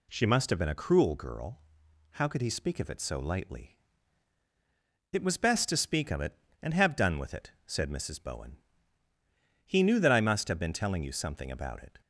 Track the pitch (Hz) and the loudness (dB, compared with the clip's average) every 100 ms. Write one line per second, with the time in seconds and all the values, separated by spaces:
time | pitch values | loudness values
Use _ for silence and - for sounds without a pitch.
0 | _ - 107 127 - 87 80 76 - 175 | _ 0 4 4 2 0 0 -2 4 4
1 | 107 73 65 58 67 131 _ _ _ _ | 4 0 -8 -10 -10 -12 _ _ _ _
2 | _ - 147 143 120 - - 170 165 - | _ -4 -4 -2 -4 -4 -6 -6 -8 -8
3 | - 69 71 92 - 62 58 _ _ _ | -6 -4 -2 -4 -6 -14 -16 _ _ _
4 | _ _ _ _ _ _ _ _ _ _ | _ _ _ _ _ _ _ _ _ _
5 | _ 196 180 175 240 240 - 160 - 160 | _ -2 0 2 2 2 0 -2 0 -2
6 | - 71 73 _ _ _ 160 165 190 139 | 0 -4 -4 _ _ _ -4 2 2 4
7 | 95 76 67 - - _ - - 71 71 | 2 2 -4 -10 -14 _ -8 -4 -4 -4
8 | - 76 65 58 55 - _ _ _ _ | -8 -10 -10 -12 -14 -18 _ _ _ _
9 | _ _ _ _ _ _ _ 185 190 233 | _ _ _ _ _ _ _ 4 6 6
10 | 160 120 110 104 - 87 82 - 101 92 | 6 6 4 2 0 -2 -2 -2 -2 -2
11 | 69 - 80 71 65 65 67 57 - - | -4 -4 -6 -6 -8 -6 -8 -8 -14 -20